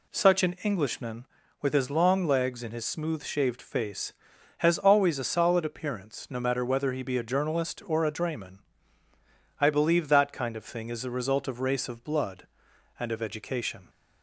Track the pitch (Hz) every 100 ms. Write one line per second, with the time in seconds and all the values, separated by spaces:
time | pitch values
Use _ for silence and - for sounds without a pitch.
0 | _ - 196 185 180 175 208 196 139 -
1 | 117 113 - _ _ _ 143 143 127 147
2 | 180 190 170 135 131 120 117 117 - -
3 | 156 160 - - 131 120 - 131 107 95
4 | - _ _ - - _ 170 170 196 208
5 | 185 139 127 175 170 175 160 - 156 107
6 | 107 - - 127 123 123 123 135 139 131
7 | 127 123 113 135 151 165 165 - - 160
8 | 156 147 170 139 92 95 _ _ _ _
9 | _ _ _ _ _ _ 147 147 151 175
10 | 147 143 143 - 123 113 - 120 113 120
11 | 127 123 127 135 135 120 131 135 - 117
12 | - 151 107 95 - _ _ _ _ -
13 | 117 110 110 107 - 127 - 98 95 _
14 | _ _